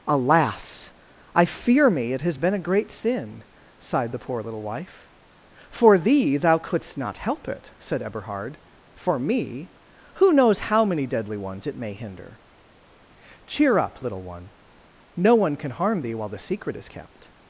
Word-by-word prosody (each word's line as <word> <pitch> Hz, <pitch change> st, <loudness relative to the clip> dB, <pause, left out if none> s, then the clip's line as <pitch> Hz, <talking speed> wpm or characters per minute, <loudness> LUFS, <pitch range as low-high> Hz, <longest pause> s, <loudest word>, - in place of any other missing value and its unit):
"Alas! 150 Hz, +2 st, +1 dB, 0.4 s
I 175 Hz, -, +7 dB
fear 255 Hz, +10 st, +4 dB
me 130 Hz, -, -1 dB
it 130 Hz, -, -4 dB
has 170 Hz, -4 st, -2 dB
been 180 Hz, +7 st, +1 dB
a -, -, -1 dB
great 190 Hz, +4 st, 0 dB
sin!" 220 Hz, -, -4 dB, 0.3 s
sighed 120 Hz, -1 st, -3 dB
the 125 Hz, -, -6 dB
poor 125 Hz, -3 st, -6 dB
little 110 Hz, 0 st, -9 dB
wife. 115 Hz, -, -10 dB, 0.6 s
"For 220 Hz, -5 st, +7 dB
thee, 225 Hz, -, +3 dB
thou 160 Hz, +2 st, +4 dB
couldst 165 Hz, -, -5 dB
not -, -, -6 dB
help -, -, -5 dB
it," -, -, -10 dB
said -, -, -4 dB
Eberhard; -, -, -9 dB, 0.4 s
"for -, -, -2 dB
me, -, -, -3 dB, 0.4 s
who 385 Hz, 0 st, +6 dB
knows 245 Hz, -, +6 dB
how 220 Hz, +1 st, +3 dB
many 170 Hz, -9 st, -1 dB
deadly 110 Hz, -4 st, -4 dB
ones 95 Hz, -1 st, -9 dB
it -, -, -5 dB
may 110 Hz, -5 st, -8 dB
hinder? 100 Hz, -4 st, -14 dB, 1.1 s
Cheer 280 Hz, -8 st, +3 dB
up, -, -, -1 dB
little 95 Hz, -7 st, -7 dB
one; 90 Hz, +1 st, -15 dB, 0.7 s
no 215 Hz, +7 st, +6 dB
one 195 Hz, -10 st, +2 dB
can 145 Hz, -2 st, -7 dB
harm 195 Hz, -, -1 dB
thee 115 Hz, -4 st, -6 dB
while 110 Hz, -1 st, -6 dB
the 105 Hz, 0 st, -11 dB
secret 185 Hz, -, -6 dB
is -, -, -12 dB
kept." -, -, -17 dB
150 Hz, 170 wpm, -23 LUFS, -, 1.1 s, I